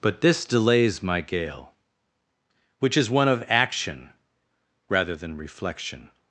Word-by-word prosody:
But 110 - -1
this 170 +1 +4
delays 120 - +3
my 90 -2 -1
gale, 80 -2 -7 1.1
which 135 +2 +1
is 140 -7 +3
one 140 +2 +3
of 125 -3 +2
action 115 - +1 0.8
rather 95 -3 0
than 80 -1 -12
reflection. 75 -1 -10
110 Hz, 125 wpm, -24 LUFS, 85-130 Hz, 1.1 s, this